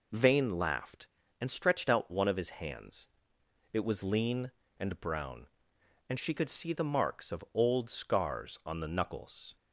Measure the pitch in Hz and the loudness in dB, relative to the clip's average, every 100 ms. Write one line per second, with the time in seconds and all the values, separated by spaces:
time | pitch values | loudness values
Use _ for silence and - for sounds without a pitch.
0 | _ 107 127 143 127 87 85 65 - - | _ 6 6 8 4 0 0 0 -6 -18
1 | - _ _ _ 123 - 180 180 - 107 | -20 _ _ _ -4 2 2 2 4 2
2 | - 90 101 92 87 - 80 60 50 - | 2 2 2 2 -4 -6 -8 -8 -12 -14
3 | - _ _ _ _ _ _ 110 104 101 | -14 _ _ _ _ _ _ -2 0 -2
4 | 95 107 117 123 123 _ _ _ 98 90 | 2 2 2 -2 -4 _ _ _ -6 -4
5 | 85 78 69 60 - _ _ _ _ _ | -4 -2 -4 -10 -16 _ _ _ _ _
6 | _ 127 - 156 151 - 165 165 151 143 | _ -4 -2 -2 -2 -2 -2 -2 0 2
7 | 87 - - 80 - 107 120 127 113 - | 2 -2 -8 -8 -4 2 4 2 -2 -6
8 | - 101 80 60 58 - 80 82 78 90 | 0 2 2 -4 -8 -12 -6 -6 -2 -2
9 | 90 - - - - - _ | -2 -6 -12 -12 -12 -16 _